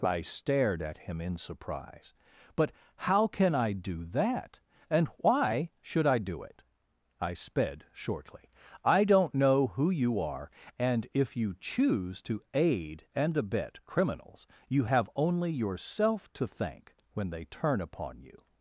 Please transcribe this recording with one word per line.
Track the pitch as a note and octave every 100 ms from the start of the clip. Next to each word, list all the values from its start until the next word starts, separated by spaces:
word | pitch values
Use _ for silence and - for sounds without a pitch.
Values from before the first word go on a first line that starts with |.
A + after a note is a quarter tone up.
I | F#2+ F2
stared | E2+ - - C#3 A#2+ E2+
at | D#2 -
him | - E2
in | F2 F2
surprise. | - E2+ - C#2+ - - - _ _ - -
"But | - D3+ - _
how | - - G3 A3
can | - F#3+
I | C#3+ A#2
do | G2 F#2+ E2+
that, | E2+ A2+ G#3 C4 - - _ _ _
and | D#3+ E3 -
why | F3 C4+ B2 A#2 E3+ _
should | - E3+ D3
I | B2
do | F#2+ D#2
it?" | G1+ - _ _ _ _ _ _
I | F2
sped | F2 - - F#2+ D2 -
shortly. | - - E2 - - _ _ - -
"I | - F3
don't | G#3 G3 E3
know | C3+ C3+ C3+ C3
who | F2+ D#3+
you | F3 A#2+ A2
are, | D#2 C2+ C#2+ - - -
and | B2 A#2+ G2+
if | C3+ C3+
you | A#2+ G#2+ F2+
choose | - - C#4 A#2+ F2+ F#2
to | - G#2+ _
aid | C3 E3+ G#2+ D#2 D#2 _
and | B2 D#3
abet | D3+ G#2 G#2+ D#2 -
criminals | - - F3+ - - - - - _
you | C3+
have | A2+ C3 G#2+
only | - E3 F3 F3
yourself | D3+ G#2 F#2 - - G#3+ A3 -
to | - A#2
thank | - F2 - - _ _
when | - F#2+
they | E2
turn | - - D#3 A#2+
upon | E2 - C#2+ B1+
you." | C2 - _ _